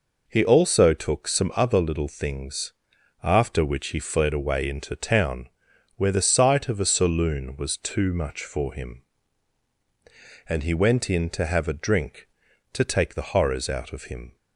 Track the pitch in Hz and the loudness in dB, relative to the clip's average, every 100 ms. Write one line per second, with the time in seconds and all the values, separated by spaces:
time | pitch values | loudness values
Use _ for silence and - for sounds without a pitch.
0 | _ _ _ 113 - 135 175 - 87 76 | _ _ _ 0 6 6 6 6 6 6
1 | - 76 - - 92 - 120 101 82 76 | -2 -4 -4 -2 -2 0 2 2 2 -4
2 | 71 - 73 69 67 - - _ _ _ | -6 -4 -6 -6 -8 -10 -10 _ _ _
3 | _ _ 85 101 117 - 76 69 - 78 | _ _ 2 2 4 0 0 -2 -4 -8
4 | - 80 76 73 71 69 67 69 - - | -2 0 0 0 -2 -2 -2 -6 -8 -10
5 | - 113 78 64 64 _ _ _ _ - | 0 2 2 -4 -12 _ _ _ _ -2
6 | 98 95 - - 131 139 - 101 95 - | 0 2 2 4 4 2 -2 -4 -2 2
7 | 90 82 82 71 65 69 71 - - - | 2 2 0 -2 -8 -8 -8 -8 -6 -2
8 | 95 87 76 - - 76 71 - 62 62 | -2 -2 -6 -8 -8 -6 -6 -6 -12 -14
9 | _ _ _ _ _ _ _ _ _ _ | _ _ _ _ _ _ _ _ _ _
10 | _ - - - - 82 78 82 104 123 | _ -20 -20 -20 -4 -2 0 2 2 2
11 | - 90 85 - 80 87 76 73 - 104 | 0 -2 -2 -4 0 0 -2 -4 0 0
12 | 67 - - _ _ _ _ - 127 - | 0 -14 -20 _ _ _ _ -4 -2 0
13 | 82 - - 98 71 65 - 65 62 - | -2 -4 -2 2 2 0 -4 -6 -8 -14
14 | - 62 58 _ _ | -12 -14 -14 _ _